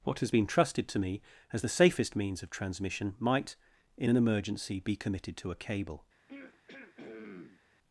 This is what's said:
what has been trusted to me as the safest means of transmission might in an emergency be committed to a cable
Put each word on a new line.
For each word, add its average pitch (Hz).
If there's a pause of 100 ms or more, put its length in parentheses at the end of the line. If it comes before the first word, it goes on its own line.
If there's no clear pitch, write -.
what 135
has 123
been 110
trusted -
to 110
me 95 (300)
as 110
the 117
safest -
means 98
of -
transmission 98
might 127 (400)
in 120
an 120
emergency 107
be 104
committed 92
to 90
a 85
cable 98 (1900)